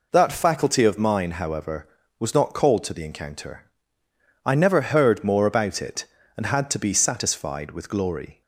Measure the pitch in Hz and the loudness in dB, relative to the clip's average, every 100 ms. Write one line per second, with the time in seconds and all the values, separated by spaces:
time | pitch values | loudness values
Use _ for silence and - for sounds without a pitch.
0 | _ 170 165 - 170 151 143 - 110 101 | _ 2 2 2 0 2 0 4 4 4
1 | 110 104 87 85 82 78 78 78 - _ | 0 0 -2 -4 -6 -6 -6 -10 -12 _
2 | _ _ 117 147 139 - 147 107 - 90 | _ _ 0 0 0 2 2 2 -2 -10
3 | 78 76 73 73 69 65 _ _ _ _ | -10 -10 -12 -12 -14 -16 _ _ _ _
4 | _ _ _ _ 123 139 185 175 123 151 | _ _ _ _ -2 2 4 2 2 4
5 | 131 104 101 101 104 117 104 - 67 - | 4 4 2 2 2 2 -2 -6 -8 -10
6 | - _ _ - 101 139 143 - 104 92 | -14 _ _ -10 -2 -2 -2 -4 -2 0
7 | - 117 110 - 78 71 73 85 - 101 | -2 -2 -6 -4 -6 -8 -8 -12 -6 -4
8 | 92 78 73 _ | -2 -4 -10 _